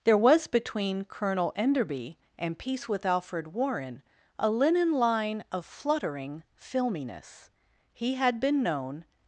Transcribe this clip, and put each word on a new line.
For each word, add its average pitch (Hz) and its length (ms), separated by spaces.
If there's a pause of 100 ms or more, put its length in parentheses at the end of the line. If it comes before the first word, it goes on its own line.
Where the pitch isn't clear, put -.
There 220 140
was 262 300
between 196 580
Colonel 190 500
Enderby 170 600 (200)
and 165 200
peace 262 300
with 196 180
Alfred 175 440
Warren 165 520 (400)
a 220 80
linen 320 440
line 220 580
of 180 140
fluttering 151 800 (140)
filminess. 165 920 (440)
He 247 220
had 247 240
been 277 240
known 147 400 (240)